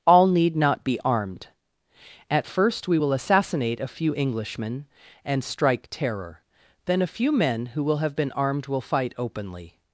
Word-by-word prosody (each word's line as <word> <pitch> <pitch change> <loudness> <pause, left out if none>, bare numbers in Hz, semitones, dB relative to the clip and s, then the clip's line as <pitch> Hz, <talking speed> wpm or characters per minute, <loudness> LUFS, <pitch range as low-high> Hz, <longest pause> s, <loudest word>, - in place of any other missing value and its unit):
All 180 +2 +10
need 170 -3 +3
not 145 -2 +2
be 130 -3 -1
armed. 105 -8 -2 0.8
At 150 +1 +1
first, 215 +3 +1
we 175 -2 +4
will 150 -3 +2
assassinate 135 - +1
a 130 - -6
few 155 -2 -1
Englishmen 120 0 -4 0.4
and 135 -2 -1
strike 135 -5 0
terror; 100 - -5 0.4
then 180 +1 +2
a 180 0 -3
few 275 +6 +1
men 120 - +1
who 135 +5 -4
will 150 0 +1
have 155 -2 -2
been 145 -4 -1
armed 140 0 -2
will 135 -1 -2
fight 125 +1 -2
openly. 90 -8 -8
140 Hz, 170 wpm, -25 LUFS, 120-160 Hz, 0.8 s, All